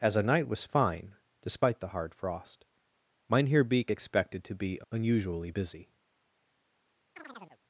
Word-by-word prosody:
As 110 Hz, -1 st, +3 dB
a 105 Hz, -, +4 dB
night 145 Hz, +6 st, +4 dB
was 105 Hz, -, -4 dB
fine, -, -, +1 dB, 0.3 s
despite -, -, +1 dB
the 95 Hz, -, -8 dB
hard 85 Hz, -4 st, -6 dB
frost, -, -, -8 dB, 0.6 s
Mynheer 140 Hz, +4 st, +6 dB
Beek 125 Hz, -2 st, +1 dB
expected 95 Hz, -3 st, -1 dB
to 105 Hz, -, -9 dB
be 95 Hz, -1 st, -5 dB
unusually 100 Hz, -7 st, 0 dB
busy. 90 Hz, 0 st, -7 dB
105 Hz, 125 wpm, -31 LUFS, 95-120 Hz, 0.6 s, Mynheer